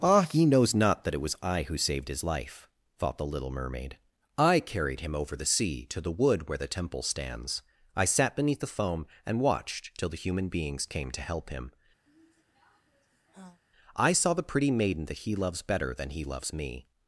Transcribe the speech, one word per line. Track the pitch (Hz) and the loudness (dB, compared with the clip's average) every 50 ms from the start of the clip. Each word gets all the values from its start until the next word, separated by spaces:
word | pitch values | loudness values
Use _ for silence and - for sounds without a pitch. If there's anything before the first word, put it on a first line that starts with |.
| - | 6
"Ah, | 175 196 208 180 156 | 6 6 6 4 4
he | - 156 165 | 4 6 6
knows | 151 135 131 123 110 - | 8 8 8 6 6 6
not | 107 110 104 90 - - | 4 6 6 4 2 0
that | 87 76 | -2 -2
it | 71 | -2
was | 71 78 - - - | -2 -4 -4 -4 -4
I | 90 92 87 | -2 -2 -2
who | 73 71 80 | -2 -2 -2
saved | 76 - - 76 69 65 | -2 0 0 0 -2 -2
his | 69 69 - - | -4 -6 -4 -2
life," | 85 80 69 - - - - - _ _ _ _ _ _ | -2 -2 -2 -4 -8 -16 -20 -20 _ _ _ _ _ _
thought | _ - 69 - - | _ -4 -4 -2 -4
the | 76 | -4
little | 73 73 69 65 65 | -4 -2 -4 -4 -4
mermaid. | 65 67 64 64 64 62 65 65 - _ _ _ _ _ _ _ _ | -4 -4 -4 -6 -6 -8 -8 -10 -12 _ _ _ _ _ _ _ _
"I | - 147 170 180 165 | 4 4 6 6 4
carried | - - - 98 76 69 67 65 | 2 -2 -2 -2 -2 -2 -2 -4
him | 80 80 76 | -6 -4 -2
over | 73 73 - 76 | -2 -2 -4 -6
the | 69 - | -4 0
sea | - - - 117 90 71 60 60 - | 0 2 2 2 0 -2 -6 -8 -8
to | - 92 | -10 -6
the | 80 90 | -4 -4
wood | 82 92 127 143 117 85 73 76 | -2 2 2 2 2 2 0 -6
where | 73 | -4
the | 71 71 | -4 -4
temple | - - 92 87 85 - 65 - | -6 -4 -6 -6 -4 -6 -6 -4
stands; | - - 73 69 64 60 58 58 - - - _ _ _ _ _ _ _ | -4 -4 -4 -4 -6 -8 -8 -8 -8 -8 -8 _ _ _ _ _ _ _
I | - 95 | 0 2
sat | - - - 135 123 - | 2 4 2 2 2 2
beneath | - 143 147 143 - | 0 0 0 0 -2
the | - - - | -4 -6 -4
foam | - 104 92 85 82 80 - - - _ | -2 0 0 0 -2 -4 -8 -14 -14 _
and | - 110 117 | -4 -2 2
watched | 131 143 101 - - - - - - - _ | 2 2 2 0 -2 -8 -12 -10 -12 -14 _
till | - - | -6 -6
the | 85 85 - - | -6 -6 -4 -4
human | 92 90 95 95 | -2 0 0 -2
beings | 90 - 87 78 71 69 - - | 0 -2 -2 -2 -2 -4 -6 -8
came | _ - 82 69 65 | _ -6 -6 -6 -6
to | 64 - 71 - | -8 -8 -6 -6
help | 82 80 - - | -6 -6 -6 -8
him. | 71 65 62 60 _ _ _ _ _ _ _ _ _ _ _ _ _ _ _ _ _ _ _ _ _ _ _ _ _ _ _ _ _ _ _ _ _ 196 190 180 175 _ _ _ _ _ _ - - | -10 -8 -8 -10 _ _ _ _ _ _ _ _ _ _ _ _ _ _ _ _ _ _ _ _ _ _ _ _ _ _ _ _ _ _ _ _ _ -20 -20 -20 -20 _ _ _ _ _ _ -8 0
I | - 117 156 | 2 4 4
saw | 185 - - 180 170 | 4 4 4 4 2
the | 175 | 2
pretty | 170 - - 139 143 143 | -2 0 0 2 4 4
maiden | 127 113 107 98 90 78 78 | 4 4 4 2 2 0 -2
that | 73 76 - | -6 -8 -6
he | - 110 104 | -4 -4 -2
loves | 98 95 90 85 - | 0 -2 -2 -4 -6
better | - - 101 90 78 64 65 | -2 -2 0 0 0 -2 -4
than | - 71 69 | -6 -6 -6
he | 71 80 73 | -6 -6 -6
loves | 67 67 - - - | -6 -6 -6 -6 -6
me." | - 78 73 65 62 64 - _ _ _ _ | -6 -6 -6 -6 -8 -12 -14 _ _ _ _